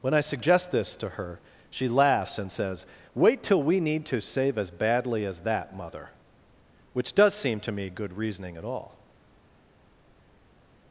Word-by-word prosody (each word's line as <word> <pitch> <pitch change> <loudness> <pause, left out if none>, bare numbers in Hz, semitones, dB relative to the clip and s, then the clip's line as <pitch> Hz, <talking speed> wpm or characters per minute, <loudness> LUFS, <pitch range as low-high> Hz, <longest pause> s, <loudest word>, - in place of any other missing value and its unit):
When 130 +2 -1
I 150 - +6
suggest 170 +5 +2
this - - -1
to - - -6
her 90 -1 -10 0.3
she 130 - -3
laughs 140 +3 +3
and 100 -3 -6
says, 95 -2 -5 0.3
"Wait 265 - +5
till 195 -7 +3
we 170 +6 +3
need 155 -1 -1
to 125 -6 -2
save 130 +4 -1
as 100 -4 -2
badly 115 +4 0
as 95 -4 -6
that, - - -3
mother," - - -12 0.8
which 125 0 -3
does 205 0 +7
seem 125 - -1
to 110 +2 -5
me 100 -2 -6
good 95 +1 -8
reasoning 100 -4 -6
at 80 - -13
all. - - -9
120 Hz, 165 wpm, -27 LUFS, 100-150 Hz, 0.8 s, does